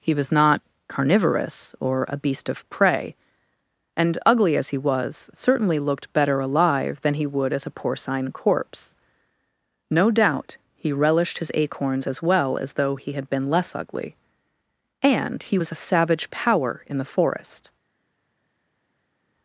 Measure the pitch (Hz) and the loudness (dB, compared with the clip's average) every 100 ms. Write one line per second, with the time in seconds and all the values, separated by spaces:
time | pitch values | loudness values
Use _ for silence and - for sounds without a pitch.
0 | - 147 139 151 151 147 _ _ - - | 0 -2 2 4 4 2 _ _ -10 -2
1 | 135 208 170 - - - - - 131 131 | 2 4 4 0 -4 -8 -14 -6 -4 0
2 | 131 143 139 135 - - - - 196 139 | -2 -2 -4 -4 -6 -8 -10 2 4 4
3 | - - _ _ _ _ _ _ _ - | -4 -12 _ _ _ _ _ _ _ -2
4 | 170 165 - 240 190 143 139 135 143 131 | 0 2 4 4 2 2 -2 -2 0 -2
5 | 123 - - - - 262 208 156 143 139 | -4 -8 -18 -2 2 2 2 0 0 -4
6 | - 151 143 135 135 147 175 139 135 147 | -2 0 2 0 0 2 2 2 -2 -2
7 | 147 143 147 139 131 135 131 - 127 127 | -2 0 -2 -2 -2 -2 -6 -4 -4 -4
8 | - 135 131 - - 175 - - - _ | -4 -4 -6 -2 0 0 -2 -12 -14 _
9 | _ _ _ _ _ _ _ _ _ 160 | _ _ _ _ _ _ _ _ _ 2
10 | 208 220 196 - - - _ _ 151 139 | 4 4 2 0 -8 -20 _ _ -4 2
11 | 151 160 175 - 156 151 151 - 139 131 | 2 4 0 -4 -4 -2 -2 -2 -2 -2
12 | 139 127 165 185 139 - 139 - 139 139 | -4 -2 0 2 0 -2 -4 -2 -2 -4
13 | - 139 139 135 135 165 180 - - 57 | -6 -8 -4 -4 0 0 0 -8 -8 -8
14 | - _ _ _ _ _ _ _ _ _ | -8 _ _ _ _ _ _ _ _ _
15 | 277 196 - - - 190 165 160 - 175 | 2 2 -2 -6 -2 -2 -2 -8 0 2
16 | 165 165 - - - 196 127 - - 139 | 4 2 -2 -2 0 2 0 -6 -6 -6
17 | 135 - 156 - - - - _ _ _ | -2 2 2 0 -10 -20 -20 _ _ _
18 | _ _ _ _ _ _ _ _ _ _ | _ _ _ _ _ _ _ _ _ _
19 | _ _ _ _ | _ _ _ _